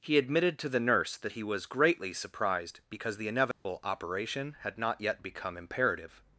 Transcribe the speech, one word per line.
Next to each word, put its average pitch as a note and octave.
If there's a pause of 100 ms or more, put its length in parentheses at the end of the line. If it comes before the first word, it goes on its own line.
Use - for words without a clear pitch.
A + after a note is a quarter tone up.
He D3+
admitted D3+
to D3+
the B2+
nurse A#2
that G#2+
he A2+
was G#2
greatly B2+
surprised F#2
because G#2+
the G#2+
inevitable A2+
operation G2+
had -
not A2+
yet G#2
become F2+
imperative. F2 (160)